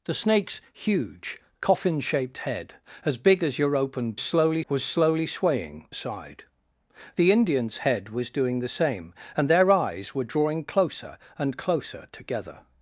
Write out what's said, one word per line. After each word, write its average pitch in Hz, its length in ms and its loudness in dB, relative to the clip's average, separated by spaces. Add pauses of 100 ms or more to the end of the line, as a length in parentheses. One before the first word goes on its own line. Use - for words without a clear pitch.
The 170 100 -2
snake's 214 460 2 (120)
huge, 113 640 -4 (220)
coffin 175 380 2
shaped 131 400 -4
head, 101 340 -6 (320)
as 131 140 0
big 185 240 4
as 143 160 -2
your 143 160 2
open 131 440 -2
slowly, 160 480 2
was 139 160 -2
slowly 160 420 2
swaying 92 680 -2
side. 87 520 -10 (720)
The 180 160 6
Indian's 147 460 2
head 107 320 0
was 120 200 -4
doing 127 300 0
the 123 80 -4
same, 104 440 -2 (220)
and 143 140 2
their 185 200 6
eyes 104 460 0
were 135 80 0
drawing 151 400 0
closer - 560 -2 (180)
and 139 200 -2
closer - 560 -4
together. 95 480 -8 (200)